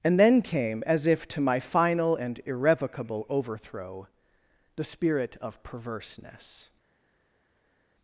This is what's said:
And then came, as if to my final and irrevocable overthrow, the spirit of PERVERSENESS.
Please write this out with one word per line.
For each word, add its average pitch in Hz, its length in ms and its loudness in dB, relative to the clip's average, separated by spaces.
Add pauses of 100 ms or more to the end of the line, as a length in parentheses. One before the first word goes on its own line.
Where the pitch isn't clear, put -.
And 180 160 4
then 233 220 8
came, 113 440 -2
as 156 200 2
if 160 240 2
to - 120 -4
my 131 180 2
final 170 560 2
and 120 300 -6
irrevocable 127 840 -2
overthrow, 110 800 -6 (680)
the 156 80 -6
spirit 151 580 -2
of 110 220 -10
PERVERSENESS. - 1080 -14 (1300)